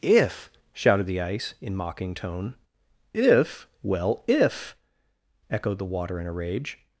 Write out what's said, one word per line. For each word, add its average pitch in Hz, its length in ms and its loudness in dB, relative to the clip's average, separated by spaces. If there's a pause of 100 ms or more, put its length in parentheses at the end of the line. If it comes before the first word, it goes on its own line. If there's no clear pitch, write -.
"If!" 165 500 2 (220)
shouted 101 320 4
the 92 160 -2
Ice, 92 400 -6
in 101 140 -6
mocking 90 400 -4
tone. 92 400 -6 (580)
"If? 214 540 2 (160)
well, 95 440 0
if!" - 480 2 (760)
echoed 101 300 -2
the 98 60 -4
Water 90 340 -4
in 85 80 -6
a 85 40 -6
rage. 87 480 -6 (200)